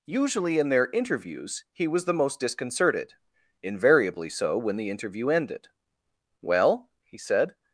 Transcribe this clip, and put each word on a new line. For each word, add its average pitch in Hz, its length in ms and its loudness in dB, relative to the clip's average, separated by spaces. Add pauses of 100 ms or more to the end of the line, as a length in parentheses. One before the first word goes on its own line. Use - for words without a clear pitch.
Usually 185 540 0
in 143 100 2
their 127 220 4
interviews 98 800 -4
he 170 160 -4
was 175 180 0
the 175 80 0
most 147 280 0
disconcerted. 123 760 -2 (480)
Invariably 95 680 4
so 90 280 -2
when 107 180 -2
the 107 140 -6
interview 104 400 -6
ended. 156 380 -2 (760)
"Well?" 117 480 2 (140)
he - 140 -20
said. 135 360 -2 (200)